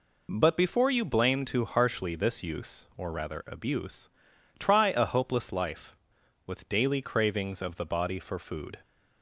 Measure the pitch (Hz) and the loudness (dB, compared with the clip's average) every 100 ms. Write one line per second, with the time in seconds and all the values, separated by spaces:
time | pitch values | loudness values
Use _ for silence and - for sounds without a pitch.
0 | _ _ - 104 156 165 180 240 262 254 | _ _ -8 4 4 6 2 4 2 2
1 | 180 110 120 135 131 123 113 - 123 - | 2 4 4 2 0 -2 2 2 2 0
2 | 90 82 107 - 85 78 - - - - | -4 0 -2 -2 -6 -6 -8 -12 -14 -8
3 | 90 80 78 78 - 85 113 139 87 - | -6 -4 -6 -8 -10 -8 -4 -4 -6 -12
4 | - _ _ _ _ _ - 208 208 120 | -16 _ _ _ _ _ 4 4 4 2
5 | 107 127 127 123 - 92 87 71 - _ | 2 2 0 -2 -2 -2 -2 -6 -16 _
6 | _ _ _ _ - 92 - 101 135 139 | _ _ _ _ -10 -10 -2 0 2 0
7 | - 113 107 101 98 92 92 - 82 85 | -2 2 2 2 -4 -4 -6 -4 -2 0
8 | 90 92 - 90 - 80 - - _ _ | 0 -4 -4 -6 -6 -8 -8 -12 _ _
9 | _ _ | _ _